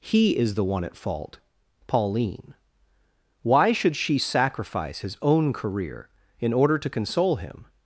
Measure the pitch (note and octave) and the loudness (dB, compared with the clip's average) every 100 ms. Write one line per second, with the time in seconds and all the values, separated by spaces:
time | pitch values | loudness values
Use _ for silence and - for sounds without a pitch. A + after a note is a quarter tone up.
0 | - A3 A3 - A#2 G2+ F#2+ F#2+ F2 - | 2 4 4 2 0 0 0 0 -4 -6
1 | G#2+ D#2 - - _ _ _ _ - B2 | -6 -6 -8 -16 _ _ _ _ -2 0
2 | G#2 A2 A2 - - - _ _ _ _ | 0 0 -2 -6 -18 -20 _ _ _ _
3 | _ _ _ _ A#2 C3+ G3+ A#3+ F3+ D3+ | _ _ _ _ 2 4 4 2 0 0
4 | - C#3 - C3 C3 - G#2 F#2+ D#2 - | -2 -2 0 0 0 -2 -6 -6 -6 -8
5 | G2 - C#3+ D#3+ D3+ - G#2+ G2 E2 A#1 | -10 -2 2 2 2 -2 -4 -4 -6 -8
6 | - _ _ _ A#2 B2 C#3+ D3+ C#3 - | -16 _ _ _ 0 4 4 2 -2 -4
7 | G#2 - F#3 B2 D#2 - - _ | -4 0 0 -2 -6 -14 -20 _